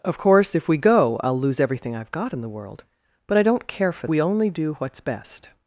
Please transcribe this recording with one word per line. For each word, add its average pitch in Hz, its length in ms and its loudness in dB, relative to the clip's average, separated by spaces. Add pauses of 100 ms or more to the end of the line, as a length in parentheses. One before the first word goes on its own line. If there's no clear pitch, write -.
Of 180 140 -4
course, 196 380 4
if 160 120 -2
we 160 100 2
go, 147 460 4
I'll 127 160 0
lose 135 200 0
everything 127 360 -2
I've 113 160 -10
got 220 220 -6
in 131 80 -8
the 113 80 -10
world; 104 360 -14 (420)
but 208 100 2
I 208 60 6
don't 220 240 2
care 185 260 -2
for - 140 -10
we 156 120 2
only 208 300 0
do 156 240 -4
what's - 260 -8
best." - 500 -10 (160)